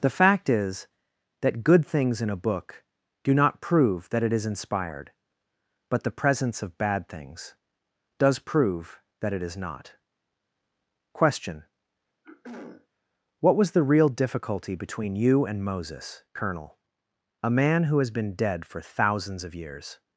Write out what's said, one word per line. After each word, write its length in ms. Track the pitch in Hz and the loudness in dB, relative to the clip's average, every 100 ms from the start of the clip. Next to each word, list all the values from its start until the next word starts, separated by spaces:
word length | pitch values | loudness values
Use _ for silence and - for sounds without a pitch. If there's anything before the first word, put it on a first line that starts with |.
The 80 | 135 | 0
fact 400 | - 190 202 - | 4 4 4 2
is 380 | 113 98 95 - _ _ _ _ _ | 0 0 -6 -14 _ _ _ _ _
that 220 | 131 120 | -2 0
good 220 | 110 175 | 4 6
things 360 | 147 151 127 110 | 6 0 0 0
in 80 | 110 | -2
a 100 | 98 | -2
book 420 | 110 92 - - _ _ _ _ | -2 -4 -6 -20 _ _ _ _
do 120 | - | 0
not 260 | 139 143 - | 4 2 0
prove 480 | - 170 123 90 - | 0 4 4 2 -4
that 140 | 117 | -2
it 100 | 113 | 0
is 140 | 110 107 | 0 -2
inspired, 640 | 101 - 98 87 71 73 _ _ _ _ _ _ _ _ | -6 -4 -4 -4 -10 -14 _ _ _ _ _ _ _ _
but 120 | 120 | -2
the 140 | 117 - | -2 0
presence 460 | 143 131 127 - | 0 2 -2 -4
of 160 | 98 _ | -10 _
bad 280 | 104 101 - | -2 -2 -4
things 460 | 82 67 78 - _ _ _ _ _ _ _ | -14 -14 -16 -18 _ _ _ _ _ _ _
does 220 | 139 131 | 2 2
prove 600 | - 156 113 87 82 - _ _ | -2 2 2 0 -6 -20 _ _
that 140 | 107 | -4
it 100 | 98 | -4
is 120 | 87 | -6
not. 380 | 92 90 67 - _ _ _ _ _ _ _ _ _ _ _ _ | -6 -8 -10 -16 _ _ _ _ _ _ _ _ _ _ _ _
Question. 520 | - 156 - - 78 - _ _ _ _ _ - - 247 226 - - _ _ _ _ _ _ | 2 2 2 -8 -12 -16 _ _ _ _ _ -20 -20 -18 -16 -16 -20 _ _ _ _ _ _
What 160 | 160 | 2
was 160 | 170 190 | 4 2
the 120 | 180 | 2
real 260 | 139 151 151 | 4 4 4
difficulty 680 | 117 131 123 - 98 - | 2 -2 -2 -4 -6 -6
between 400 | 92 95 - 107 | -8 -8 -6 -4
you 300 | 98 120 135 | 0 4 4
and 180 | 107 104 | 2 -4
Moses, 600 | 98 95 80 71 - - _ | -4 -4 -8 -12 -16 -18 _
Colonel, 460 | - 104 87 76 _ _ _ _ _ _ _ | -6 -6 -6 -10 _ _ _ _ _ _ _
a 60 | 117 | -2
man 340 | 123 143 165 | 2 2 2
who 140 | 160 147 | 2 0
has 120 | 127 | 0
been 240 | 113 107 | -2 -6
dead 300 | 92 107 87 | -2 -2 -2
for 160 | 82 82 | -8 -14
thousands 640 | - - 104 104 95 92 | -8 0 2 2 -4 -10
of 100 | 87 | -10
years? 460 | 85 78 71 - - _ | -12 -12 -14 -16 -20 _